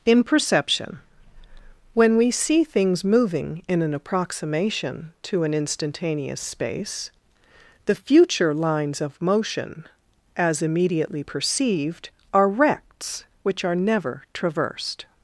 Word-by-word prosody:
In 235 +1 +7
perception 295 +1 +2 0.9
when 230 -1 +6
we 235 +2 +5
see 315 +6 +3
things 190 - +1
moving 195 - +1
in 175 -2 +1
an 155 -2 -1
approximation 160 0 -3
to 185 -5 -1
an 155 -1 -1
instantaneous 150 0 -3
space, - - -6 0.7
the 205 - +2
future 280 - +5
lines 150 -2 -1
of 145 0 -6
motion 190 -3 -1 0.5
as 165 -3 +1
immediately 160 -2 0
perceived 160 - -2 0.2
are 195 0 +6
rects 285 +10 0 0.2
which 190 -1 -2
are 175 -1 0
never 210 +3 -1
traversed. 175 -4 -4
180 Hz, 110 wpm, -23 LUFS, 155-215 Hz, 0.9 s, In